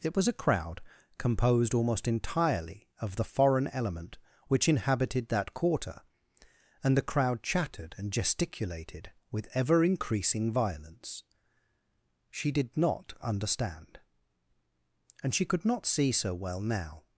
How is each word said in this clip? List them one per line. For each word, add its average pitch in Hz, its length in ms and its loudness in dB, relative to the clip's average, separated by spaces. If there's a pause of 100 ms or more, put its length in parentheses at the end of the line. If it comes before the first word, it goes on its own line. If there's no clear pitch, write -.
It 160 140 -4
was 190 120 4
a 233 60 0
crowd 85 480 0 (360)
composed 120 560 4
almost 117 340 0
entirely 113 800 -2 (120)
of 95 160 -4
the - 80 0
foreign 135 440 2
element 95 500 -6 (300)
which 135 200 2
inhabited 131 640 2
that 101 240 0
quarter - 480 -2 (800)
and 135 140 4
the 139 40 4
crowd 127 420 0
chattered 120 540 -4
and 98 160 -4
gesticulated - 1000 -4 (200)
with 107 220 -4
ever 151 300 4
increasing 113 680 0
violence. 98 720 -4 (1080)
She - 200 -4
did 139 260 -2
not 151 440 0
understand. 101 800 -4 (1200)
And 135 140 -2
she 185 100 2
could - 200 -2
not 233 200 2
see 139 260 2
so 101 220 0
well 92 280 -4
now. 92 420 -4 (140)